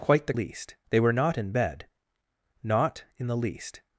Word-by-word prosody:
Quite 145 +1 +5
the - - -1
least; 115 -5 -6
they 110 - +5
were 115 +1 +5
not 155 +6 +2
in 100 -4 -4
bed: 120 +2 -1 0.8
NOT - - +1
in 125 - -6
the 120 0 -1
least. 115 -6 -6
120 Hz, 180 wpm, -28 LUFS, 115-130 Hz, 0.8 s, Quite